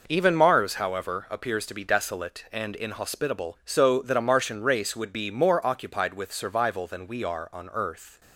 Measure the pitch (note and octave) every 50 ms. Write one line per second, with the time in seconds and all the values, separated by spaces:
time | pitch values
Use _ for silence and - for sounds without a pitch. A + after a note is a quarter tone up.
0 | _ - D#3 F#3 F3+ F#3 E3+ D#3+ D#3 E3+ F3 B2+ G#2 F#2+ - - G#2 F#2 F#2 F#2
1 | F2+ F#2 F2+ F#2+ - - G#2+ - - B2+ A2 G#2+ - - G2 G2+ G2+ - G#2 G2+
2 | - - G2+ F2+ F2 F2+ _ - - - - A2 A2 G#2 G2+ - A2+ A2 G2 -
3 | G#2 - - - D3 C#3+ B2 F#2 F2 E2 - _ _ - - D#3 C#3 C3 B2+ C3
4 | B2+ B2 C3 A#2+ A#2 B2 C3 C3 - - A2+ G#2 G#2+ C3+ C3 A2 G2+ - - A2+
5 | A2+ G#2 - A2+ G#2 G2+ G2+ A#2+ D#3+ F#3 F3 E3 - B2+ B2+ - - G2 - G#2
6 | F#2 F2+ F#2 F#2+ G2 - - - - G2+ F#2+ A#2 A#2+ A#2 G2 G2 F2+ E2+ F#2+ F2+
7 | F2+ F#2 A#2+ B2 G#2+ F2 E2+ D#2+ E2 - - F2 F2 F2+ - A2 A2 F2 D#2+ -
8 | - - - _ _ - -